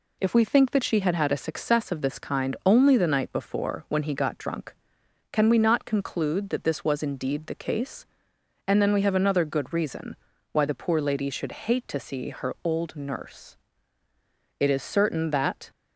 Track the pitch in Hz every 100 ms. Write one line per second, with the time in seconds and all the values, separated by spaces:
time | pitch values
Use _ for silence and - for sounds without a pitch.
0 | _ _ 196 233 220 277 262 277 - 214
1 | 185 170 147 143 - - - 233 - 156
2 | 135 - - 139 135 135 190 233 277 254
3 | 170 139 - - - - - - - 151
4 | 147 143 139 - - 76 - _ _ _
5 | _ _ _ - 220 233 220 233 - 208
6 | - - 151 170 202 151 160 156 156 147
7 | 147 135 135 147 151 - - 135 262 -
8 | - _ _ _ _ _ - 202 202 202
9 | 196 190 196 185 156 151 127 165 156 -
10 | - - _ _ _ 151 143 139 - 160
11 | 143 139 139 - 131 - - 247 - 143
12 | - 131 127 - 131 - 165 160 165 151
13 | 139 123 - - - _ _ _ _ _
14 | _ _ _ _ _ _ 143 139 - 208
15 | 208 160 160 139 147 - - _ _